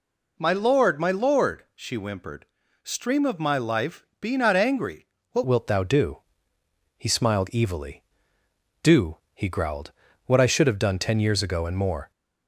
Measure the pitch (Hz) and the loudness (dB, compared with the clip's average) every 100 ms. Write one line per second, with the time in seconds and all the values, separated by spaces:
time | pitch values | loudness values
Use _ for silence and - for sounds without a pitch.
0 | _ _ _ _ 160 190 226 269 220 143 | _ _ _ _ -2 0 2 4 4 2
1 | 170 190 254 285 139 82 _ _ - 117 | -2 0 2 2 0 -2 _ _ -8 -8
2 | 98 101 87 73 _ _ _ _ - - | -6 -10 -12 -14 _ _ _ _ -12 -8
3 | 240 285 285 175 151 143 113 110 139 - | -2 0 0 -2 -2 -2 0 -2 -2 -8
4 | _ _ 214 262 233 185 233 269 120 80 | _ _ -4 0 2 4 2 0 -4 -8
5 | _ _ _ 147 127 123 - 101 92 143 | _ _ _ -4 2 0 2 -2 2 0
6 | 85 71 _ _ _ _ _ _ _ _ | 0 -6 _ _ _ _ _ _ _ _
7 | 110 - 117 104 92 117 110 82 71 - | -4 0 2 0 -2 -2 -2 -4 -10 -14
8 | _ _ _ _ _ _ _ _ 156 165 | _ _ _ _ _ _ _ _ 4 4
9 | 82 82 _ _ 101 90 78 73 73 _ | 2 -10 _ _ -6 -2 -4 -6 -12 _
10 | _ _ - 127 127 - 143 101 104 95 | _ _ 0 2 4 4 2 2 -2 0
11 | - 110 107 104 95 87 85 92 95 80 | -2 0 2 0 -2 -4 -2 -2 -2 -4
12 | - _ _ _ | -10 _ _ _